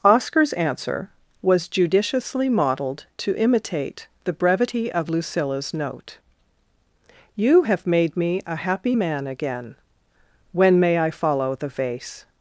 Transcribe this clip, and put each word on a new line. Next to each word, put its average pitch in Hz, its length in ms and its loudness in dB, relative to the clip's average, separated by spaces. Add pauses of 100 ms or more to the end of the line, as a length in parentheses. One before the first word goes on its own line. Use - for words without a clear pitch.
Oscar's 247 500 4
answer 165 580 -4 (320)
was 185 240 2
judiciously 208 840 0
modeled 139 560 0 (120)
to - 180 -2
imitate 220 720 -2 (160)
the 175 100 -2
brevity 226 580 0
of 165 200 -4
Lucilla's 147 640 -4
note. - 460 -8 (1160)
"You 294 280 6
have 214 220 0
made 170 300 2
me 175 320 -2
a 170 80 -6
happy 196 400 -2
man 160 340 -2
again. 127 480 -6 (760)
When 185 260 6
may 170 200 4
I 160 100 0
follow 139 460 -2
the 143 140 -8
vase?" - 580 -8 (140)